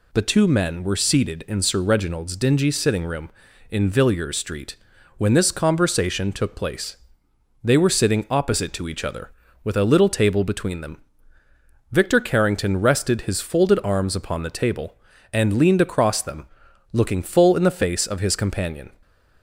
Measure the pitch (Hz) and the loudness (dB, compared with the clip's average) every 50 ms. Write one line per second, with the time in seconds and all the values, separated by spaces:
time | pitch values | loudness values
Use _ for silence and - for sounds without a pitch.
0 | _ _ - - 202 - - 208 208 185 143 104 92 82 85 87 90 95 101 - | _ _ -2 -2 -2 2 2 4 4 4 2 2 0 -2 -4 -6 -4 -4 -2 -2
1 | - - - 139 117 92 82 82 - - 107 101 90 - - 98 90 98 110 107 | 0 2 2 2 0 0 -6 -10 -10 -6 -4 -2 -2 0 -2 0 2 2 2 2
2 | 98 85 85 82 82 87 90 95 123 131 143 139 139 147 143 - - 147 113 90 | 0 -4 -6 -8 -8 -10 -6 -2 0 0 2 2 0 -2 -2 0 -2 0 0 0
3 | 82 85 85 78 78 - _ _ - - _ - - - - 104 101 95 92 131 | -4 -4 -6 -8 -10 -14 _ _ -20 -20 _ -20 -14 -6 -2 0 0 2 2 2
4 | 135 123 101 85 82 71 73 - - - 82 73 67 - - _ _ _ _ _ | 2 2 2 -2 -4 -6 -6 -8 -8 -8 -10 -12 -12 -14 -16 _ _ _ _ _
5 | _ _ _ - 107 104 117 160 180 - - - 160 160 160 165 175 165 - - | _ _ _ 0 2 4 4 4 4 2 -2 0 0 0 2 2 0 0 0 -2
6 | 90 90 - - 95 98 95 - 107 101 - - 98 80 67 - - - - _ | -2 -2 -4 -4 -4 -6 -2 -4 -6 -6 -4 -6 -6 -6 -6 -8 -12 -12 -14 _
7 | - _ - _ _ _ _ _ _ _ _ _ - 113 127 151 175 190 - - | -20 _ -20 _ _ _ _ _ _ _ _ _ 0 2 4 4 4 2 2 2
8 | 123 104 110 107 107 - 131 139 139 - 110 - 92 82 - - 85 82 80 - | 2 2 2 0 -2 -2 -2 -2 0 -2 -2 -4 -4 -6 -8 -8 -8 -8 -8 -6
9 | - 76 - - - - - _ _ _ _ _ _ 107 98 104 101 107 143 175 | -8 -8 -8 -10 -16 -16 -20 _ _ _ _ _ _ -4 0 0 4 4 6 4
10 | 196 196 - - 107 104 98 101 98 95 101 - - 98 90 82 78 76 78 - | 4 2 2 2 2 2 2 2 0 0 -4 -6 -6 -6 -6 -8 -10 -12 -14 -16
11 | _ _ _ _ _ - - _ _ _ _ _ _ _ _ _ _ _ 120 165 | _ _ _ _ _ -20 -20 _ _ _ _ _ _ _ _ _ _ _ 0 0
12 | 190 190 254 240 233 - - 113 107 104 101 - - 101 95 92 98 120 139 - | 2 4 2 2 2 2 2 2 2 2 0 0 0 -2 0 2 2 2 2 2
13 | - - 120 113 - - 95 - - - - 165 185 185 202 - - 101 98 95 | 0 -2 -2 -2 -2 -4 -4 -4 -6 -2 0 0 4 4 2 2 2 -2 0 0
14 | 95 95 92 95 - - 87 82 82 82 - - - 120 - 73 76 - - _ | 0 -2 -4 -6 -6 -6 -6 -6 -6 -8 -6 -4 -4 -4 -2 -4 -10 -12 -14 _
15 | _ _ _ - _ _ - 110 110 107 98 117 151 180 190 180 175 - - - | _ _ _ -20 _ _ -2 0 2 2 4 4 4 4 6 4 2 0 2 2
16 | 117 107 104 - - - 73 78 - _ - _ - _ _ _ _ _ - 117 | 2 2 0 -2 -6 -8 -12 -12 -16 _ -20 _ -20 _ _ _ _ _ 0 0
17 | 110 - - 92 87 - - 175 175 180 180 160 175 180 175 - 95 87 87 - | 0 2 0 -4 -4 2 4 6 6 6 6 4 2 0 2 0 -2 -2 -2 -4
18 | - - 101 90 101 98 - - 107 98 - - 92 85 78 71 64 62 _ _ | -4 -4 -4 -2 -2 -2 -2 -2 -2 -4 -2 -4 -6 -6 -6 -10 -16 -18 _ _
19 | _ _ _ _ _ _ _ _ | _ _ _ _ _ _ _ _